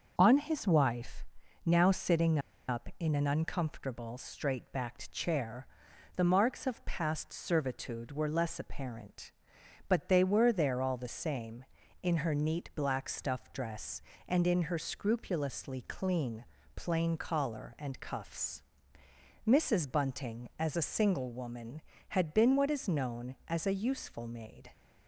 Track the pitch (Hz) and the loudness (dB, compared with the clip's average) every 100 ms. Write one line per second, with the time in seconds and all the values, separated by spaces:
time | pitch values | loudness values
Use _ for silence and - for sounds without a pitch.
0 | _ - 190 285 294 311 202 156 131 120 | _ 4 6 6 4 -2 4 4 4 0
1 | 117 - - - - - - 170 185 185 | -6 -6 -6 -10 -16 -6 2 6 6 4
2 | - 165 165 156 - _ - 123 - - | 2 4 4 2 -2 _ -4 -4 -4 -4
3 | 165 147 143 151 160 - 156 - 135 120 | 0 2 2 0 0 -2 -2 -4 -6 -6
4 | 113 123 - - 147 131 - 135 120 - | -8 -8 -12 -4 -2 -2 -4 -6 -6 -8
5 | - - - 156 113 117 - - - - | -12 -4 0 0 -2 -8 -14 -20 -20 -20
6 | - - 175 185 233 - 269 - - - | -10 0 4 4 4 0 -6 -2 -2 0
7 | 160 160 - - - 170 131 120 - 117 | 0 -2 -8 -14 0 2 2 -6 -8 -8
8 | 117 143 151 160 170 - 123 - 131 113 | -6 -4 0 0 -2 -4 -4 -2 -2 -6
9 | 107 - - _ _ - - - - 175 | -12 -16 -18 _ _ -20 -20 -20 0 0
10 | - 185 185 208 240 190 143 127 131 127 | 4 4 6 6 4 4 2 2 0 -2
11 | 123 - 160 135 113 117 131 - - - | -6 -4 -4 -2 -4 -12 -16 -20 -20 -4
12 | 180 170 160 147 151 160 - - 139 131 | 0 2 2 2 2 0 -4 -2 0 0
13 | - - 143 127 - - 117 107 - - | -4 -6 -2 -4 -4 -6 -6 -6 -10 -12
14 | - - - 180 175 180 156 170 - - | -14 -20 -2 2 4 2 0 -2 -4 -4
15 | 196 233 - 170 139 - - 131 - - | 0 0 0 -2 -2 -4 -8 -8 -8 -4
16 | 190 180 131 110 - - - - - 165 | 0 0 0 -4 -12 -20 -14 -8 -2 0
17 | 165 165 - 160 135 113 113 120 143 135 | 0 -2 -2 -2 -2 -4 -12 -8 -8 -8
18 | - 117 101 - - - _ _ _ - | -8 -8 -8 -8 -8 -8 _ _ _ -20
19 | - - - - - 277 - 190 139 147 | -20 -20 -20 -6 4 4 4 0 2 0
20 | 139 - 127 113 123 - 160 170 - - | 0 -4 -8 -8 -12 -4 -2 -2 -4 2
21 | 208 160 127 233 254 - 117 151 - - | 2 2 -2 -6 -6 -8 -10 -12 -16 -20
22 | - 196 165 214 240 269 277 294 - 151 | -4 -2 2 4 6 4 2 0 0 0
23 | 127 117 123 135 - 165 196 196 220 - | 0 -4 -8 -10 -4 -2 -2 -2 -2 -4
24 | - - 117 117 110 131 - - _ _ | -8 -10 -8 -8 -12 -16 -20 -20 _ _